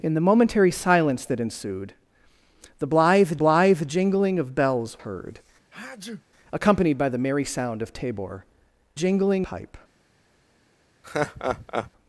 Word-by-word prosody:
In 160 0 -1
the 160 - 0
momentary 205 0 +4
silence 165 -9 +1
that 130 -3 -4
ensued 100 -4 -8 0.9
the 150 - -4
blithe 170 +4 +4
blithe 165 +3 +4
jingling 190 +4 0
of 130 -4 -6
bells 125 -5 -1
heard, 95 -6 -13 1.1
accompanied 190 -8 +2
by 140 0 0
the 125 -1 -5
merry 135 +2 -1
sound 120 -3 -5
of - - -11
tabor 100 -6 -9 0.5
jingling 190 +3 0
pipe. 180 - -12
155 Hz, 110 wpm, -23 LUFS, 125-185 Hz, 1.1 s, momentary